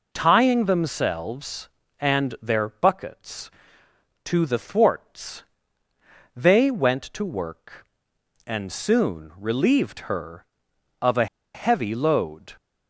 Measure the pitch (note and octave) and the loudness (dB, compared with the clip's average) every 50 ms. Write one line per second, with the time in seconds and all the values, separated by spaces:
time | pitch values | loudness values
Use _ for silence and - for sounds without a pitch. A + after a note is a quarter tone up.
0 | _ _ _ - - E3 F3+ A3 B3+ C4 B3 A#3+ A3 F3+ F#3+ F3 E3 D3 - - | _ _ _ 0 4 6 6 6 6 4 2 2 2 2 2 0 0 -2 -2 -2
1 | C#3 G2+ E2+ E2 E2 F#2+ A#2+ C#3 - - - - - _ _ _ _ _ _ _ | -2 -2 -2 -4 -6 -8 -8 -10 -10 -12 -12 -14 -16 _ _ _ _ _ _ _
2 | D3 C#3+ C#3 C#3 C#3 B2+ - - A2+ A2+ A2+ A2 G#2+ G#2+ _ _ - F#3+ F#3 - | -2 0 0 0 0 -2 -6 -8 -4 -2 0 0 0 -4 _ _ 2 2 2 0
3 | - E2+ - _ _ - - - - - _ - _ _ _ _ _ _ _ _ | -12 -14 -14 _ _ -18 -16 -16 -16 -18 _ -20 _ _ _ _ _ _ _ _
4 | _ _ _ _ _ - F3 F3 E3 C3+ B2 A2+ - - - G#3 A#3 D#3+ F2 - | _ _ _ _ _ -2 0 0 2 0 0 -4 -4 -4 2 4 4 4 4 0
5 | _ _ _ - - - - - - _ _ _ _ _ _ _ _ _ _ _ | _ _ _ -16 -16 -16 -16 -18 -20 _ _ _ _ _ _ _ _ _ _ _
6 | _ _ - - _ _ _ B2 B2+ F3 G3 A3 C4 C#4 B3+ F#3+ C3+ B2+ B2+ C3+ | _ _ -20 -20 _ _ _ 2 4 6 6 6 4 2 0 2 2 2 2 0
7 | - - - - G#3 F#3 B2 F#2+ F2 E2 D#2+ _ _ - - - _ _ _ _ | -6 -12 -8 -8 -8 -6 -4 -4 -6 -6 -8 _ _ -20 -20 -20 _ _ _ _
8 | _ _ _ _ _ _ _ _ _ - A2 G#2+ G2 F#2+ - - - - A3 B3 | _ _ _ _ _ _ _ _ _ -8 -6 -6 -6 -8 -10 -8 0 0 2 2
9 | G3+ A#2+ F2 D#2+ D#2 D#2+ E2+ G2 G2+ A2 A#2 B2+ D#3 A#3 C#4 C#4 E3 G#2 - - | 2 0 -2 -8 -14 -18 -18 -8 -4 -4 0 2 2 2 2 2 0 -2 -8 -16
10 | - - G#2 F2 D#2 E2 E2+ - _ _ _ _ _ _ _ _ _ _ _ _ | -6 -6 -6 -6 -6 -10 -16 -18 _ _ _ _ _ _ _ _ _ _ _ _
11 | C3 B2+ A2+ B2 A2+ G2+ _ _ _ _ - - - A3+ A#3+ F3+ A#2+ G2+ A2 A#2+ | 0 0 2 2 -2 -2 _ _ _ _ -20 -4 0 0 0 2 0 -4 -4 0
12 | C#3 D#3+ D#3 A#2+ F2+ D#2 D#2 D#2+ - - - _ _ _ _ _ _ | 0 2 2 2 0 -2 -8 -16 -20 -20 -20 _ _ _ _ _ _